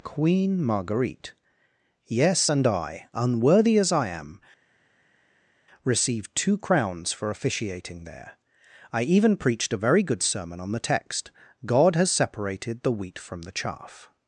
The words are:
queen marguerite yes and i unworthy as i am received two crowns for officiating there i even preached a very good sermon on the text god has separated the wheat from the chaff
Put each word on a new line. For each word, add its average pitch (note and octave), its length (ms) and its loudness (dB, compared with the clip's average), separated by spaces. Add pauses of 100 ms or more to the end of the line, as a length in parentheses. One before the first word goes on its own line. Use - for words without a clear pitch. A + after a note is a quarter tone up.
queen F#3 580 0
marguerite G#2+ 720 -2 (720)
yes D3+ 440 0
and C#3 160 2
i E2+ 480 -2
unworthy C3 640 4
as F#3 140 2
i C#3 160 0
am E2 320 -10 (1400)
received A#2 520 -2
two G3+ 220 0
crowns G2 560 0
for - 160 -4
officiating F2+ 720 -6
there D2+ 300 -16 (580)
i A#2 120 -2
even G3 340 4
preached - 360 0
a A2 40 -4
very C3+ 260 2
good F2 180 -2
sermon F2 380 -4
on F#2 120 -6
the A#2 80 -2
text - 520 -4 (340)
god C#3+ 300 4
has F3 160 2
separated A2+ 720 -4
the C#3 80 2
wheat G2 260 -6
from E2+ 260 -12
the F2 80 -14
chaff - 580 -10 (180)